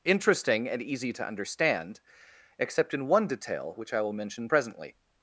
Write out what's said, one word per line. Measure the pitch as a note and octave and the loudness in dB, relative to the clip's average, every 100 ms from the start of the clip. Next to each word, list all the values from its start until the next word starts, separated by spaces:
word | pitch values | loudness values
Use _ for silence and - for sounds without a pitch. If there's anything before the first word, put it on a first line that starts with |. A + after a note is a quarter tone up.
Interesting, | E3 G3 G#3+ F3+ - A2 B2 | 2 4 4 4 4 2 0
and | A#2+ | -4
easy | A#2+ C3 B2 | -4 -4 -4
to | A2 | -4
understand | - G#2 G2 - C#3+ G2 E2 - _ - - - _ - | -6 -6 -8 0 2 2 -4 -14 _ -20 -20 -20 _ -4
except | - - D#3 | 0 2 2
in | C#3 C3+ | 0 4
one | G3+ | 4
detail, | G3 C3 - D#2+ D2 | 4 -4 -4 -4 -6
which | F#2+ A2+ | -8 -4
I | A2+ | -2
will | G#2+ | 0
mention | G#2 G#2 A#2+ | -2 -6 -8
presently. | A#2 D3+ A#2 - D2+ _ _ _ | 2 2 2 -10 -16 _ _ _